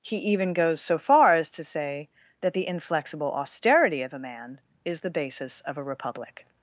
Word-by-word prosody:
He 220 - -5
even 195 -3 0
goes 165 -3 +2
so 170 - +1
far 280 - +7
as 160 -2 0
to 165 - -10
say 145 -1 -6 0.3
that 185 0 -1
the 185 -1 -2
inflexible 160 -4 -4
austerity 225 - +3
of 130 +2 -8
a 140 - -11
man 125 +1 -13 0.2
is 170 -1 -5
the 185 - -5
basis 135 -4 -6
of - - -8
a 145 - -7
republic. 135 -1 -10
160 Hz, 190 wpm, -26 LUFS, 140-180 Hz, 0.3 s, far